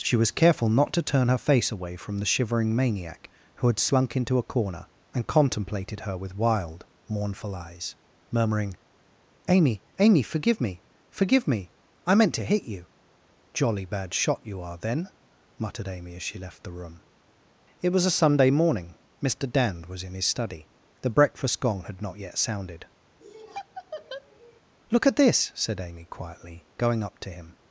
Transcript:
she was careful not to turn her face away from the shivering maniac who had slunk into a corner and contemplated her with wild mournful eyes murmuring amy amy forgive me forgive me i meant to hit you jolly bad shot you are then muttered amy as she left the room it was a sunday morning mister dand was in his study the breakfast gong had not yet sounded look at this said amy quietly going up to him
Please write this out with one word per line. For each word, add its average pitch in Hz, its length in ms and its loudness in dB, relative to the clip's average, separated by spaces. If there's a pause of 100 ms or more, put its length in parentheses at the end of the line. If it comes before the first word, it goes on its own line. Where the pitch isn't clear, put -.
she - 120 2
was 113 160 4
careful 160 360 4
not 120 260 4
to 170 80 2
turn 127 280 2
her 127 80 4
face 127 340 2
away 90 240 -6
from 101 220 -6
the 101 80 -4
shivering 113 500 0
maniac 101 540 -2 (260)
who - 120 2
had 117 120 2
slunk 131 360 2
into 127 240 2
a 117 40 -2
corner 92 460 -2 (240)
and 117 140 -2
contemplated 107 760 0
her 95 160 -4
with 92 180 -8
wild 98 500 0 (220)
mournful 104 460 -4
eyes 87 440 -10 (340)
murmuring 107 420 0 (760)
amy 160 340 4 (160)
amy 196 240 6
forgive 185 380 -2
me 95 240 -4 (260)
forgive 208 380 2
me 104 240 -2 (340)
i 185 80 4
meant 214 220 4
to 113 80 -4
hit 170 180 0
you 95 240 -10 (680)
jolly 107 300 0
bad 95 300 -6
shot - 320 -2
you 98 160 -6
are 87 160 -10
then 131 300 -2 (500)
muttered 101 300 -6
amy 87 260 -10
as 87 80 -10
she - 160 -8
left 92 240 -12
the 92 100 -10
room 85 320 -12 (760)
it 180 100 2
was 180 140 4
a 180 120 0
sunday 143 340 6
morning 135 480 0 (200)
mister 135 280 -2
dand 104 380 0
was 90 180 -10
in 92 100 -10
his 95 140 -2
study 92 420 -4 (320)
the 131 80 0
breakfast 139 500 2
gong 101 240 -2
had 95 160 -10
not 98 180 -8
yet 98 200 -8
sounded 95 480 -6 (2000)
look 240 160 2
at 233 80 2
this - 400 4
said 95 240 -4
amy 85 240 -10
quietly 85 640 -14 (100)
going 117 240 0
up - 180 -8
to 95 120 -10
him 85 260 -16 (120)